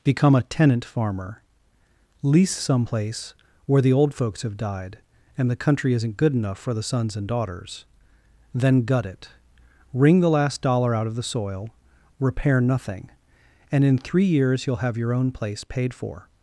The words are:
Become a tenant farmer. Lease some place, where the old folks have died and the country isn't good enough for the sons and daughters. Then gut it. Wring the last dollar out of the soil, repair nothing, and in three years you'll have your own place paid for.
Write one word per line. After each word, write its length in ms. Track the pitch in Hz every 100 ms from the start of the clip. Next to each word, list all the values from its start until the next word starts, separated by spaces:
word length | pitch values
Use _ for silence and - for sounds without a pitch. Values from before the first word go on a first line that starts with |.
Become 300 | 143 131 147
a 80 | 135
tenant 420 | - - 151 120
farmer. 600 | - - 107 95 95 110 _ _ _ _ _ _ _ _
Lease 320 | 143 156 190
some 320 | - - 127
place, 500 | 117 113 104 113 - _ _ _ -
where 140 | 139
the 120 | 131
old 220 | 131 147
folks 280 | - 117 -
have 140 | 117 101
died 420 | 107 95 92 - _ _ _ -
and 140 | 123
the 60 | 123
country 360 | - 143 135
isn't 240 | 120 113 104
good 180 | 156
enough 240 | 127 104 98
for 140 | -
the 100 | 110
sons 320 | - 123 113
and 140 | 104 98
daughters. 560 | 120 104 87 - - _ _ _ _ _ _ _
Then 280 | 127 135 131
gut 240 | 117 131
it. 240 | 101 92 - _ _ _ _ _ _
Wring 260 | 127 143 185
the 120 | 170
last 300 | 151 143 -
dollar 320 | 135 123 123 113
out 100 | 110
of 80 |
the 80 | 113
soil, 480 | - 120 101 95 113 _ _ _ _ _
repair 420 | 131 - 147 131
nothing, 480 | 123 131 - 92 - _ _ _ _ _ _
and 140 | -
in 140 | 139 127
three 260 | - 175
years 420 | 196 151 131 127 -
you'll 100 | 120
have 200 | 127 117
your 160 | 117
own 180 | 123 131
place 320 | - 107 104
paid 320 | - 131 123
for. 340 | - 107 76 - _